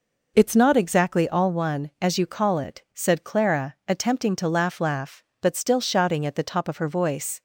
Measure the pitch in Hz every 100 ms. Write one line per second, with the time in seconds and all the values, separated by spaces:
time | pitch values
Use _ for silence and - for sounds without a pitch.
0 | _ _ _ - 214 226 240 220 175 185
1 | 180 175 165 175 185 170 165 143 147 _
2 | 180 180 175 - 208 170 98 - _ -
3 | - 165 - 214 214 151 139 _ - 185
4 | 233 254 220 185 170 170 175 - 165 139
5 | 139 - _ _ 180 - - 254 - 196
6 | 180 156 147 156 156 180 170 151 160 180
7 | 175 139 - -